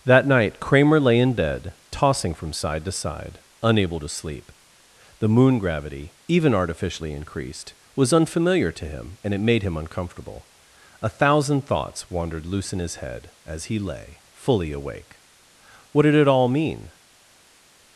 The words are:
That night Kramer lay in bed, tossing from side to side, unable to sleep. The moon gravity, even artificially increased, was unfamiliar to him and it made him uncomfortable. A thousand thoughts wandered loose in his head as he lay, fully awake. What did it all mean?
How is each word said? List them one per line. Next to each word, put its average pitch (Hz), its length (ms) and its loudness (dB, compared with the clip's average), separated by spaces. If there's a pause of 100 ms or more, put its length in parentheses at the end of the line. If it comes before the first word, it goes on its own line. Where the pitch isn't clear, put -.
That 127 220 6
night 127 340 2
Kramer 147 400 4
lay 120 200 6
in 127 140 4
bed, 78 400 -4 (180)
tossing 127 420 0
from 78 200 -10
side 78 320 -6
to 95 60 -6
side, - 500 -10 (200)
unable 98 380 2
to 73 100 -8
sleep. - 420 -10 (680)
The 110 100 0
moon 127 300 6
gravity, 73 560 -6 (120)
even 156 280 2
artificially 85 560 -4
increased, 73 640 -12 (200)
was 135 180 2
unfamiliar 165 580 2
to 82 160 -12
him 73 360 -14
and 101 80 -4
it 101 100 -2
made 113 200 2
him 92 160 -4
uncomfortable. 78 720 -10 (560)
A 110 60 -2
thousand 143 580 2
thoughts 71 420 -4
wandered 82 380 -6
loose 95 260 -4
in 98 60 -6
his 85 160 -6
head 60 360 -12 (140)
as 80 200 -12
he 113 120 -6
lay, 80 440 -10 (100)
fully 90 400 0
awake. 69 480 -12 (720)
What 147 120 4
did 151 120 4
it 151 120 6
all 131 200 4
mean? 123 440 -4 (1040)